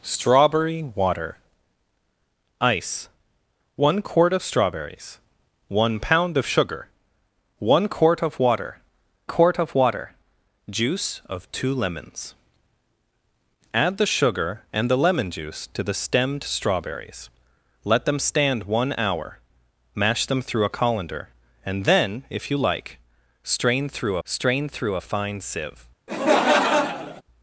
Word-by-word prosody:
STRAWBERRY 155 +5 +4
WATER 95 -2 -1 1.2
ICE - - 0 0.7
one 150 +8 +3
quart 175 -2 +3
of 185 - +1
strawberries - - -3 0.5
one 110 +2 +1
pound 165 - +2
of 130 - +1
sugar - - 0 0.7
one 195 +6 +4
quart 165 -3 +3
of 160 -1 -3
water 120 -4 +1 0.5
quart 175 +1 +3
of 165 -2 -2
water 130 -4 +1 0.6
Juice 115 - -2
of 90 -1 -9
two 130 +1 -2
lemons 90 - -6 1.4
Add 180 +4 +2
the 210 +1 +2
sugar 95 - 0
and 110 +3 0
the 130 - +4
lemon 150 - +2
juice 80 -2 -9
to - - -4
the - - -4
stemmed 135 +3 0
strawberries, - - -4 0.6
let 115 +3 +3
them 145 0 0
stand 135 -6 +1
one 120 +7 -1
hour; 100 -6 -3 0.6
mash 110 +3 +1
them 130 -1 -1
through 115 -4 -1
a 100 - 0
colander, 110 - -3 0.3
and 95 0 -5
then, 115 +7 +3
if - - -7
you 145 - 0
like, 130 - -2 0.4
strain 125 +3 +1
through - - -3
strain 135 +3 0
through 110 -8 -4
a - - -7
fine 100 -1 -4
sieve. - - -8
125 Hz, 120 wpm, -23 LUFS, 105-150 Hz, 1.4 s, STRAWBERRY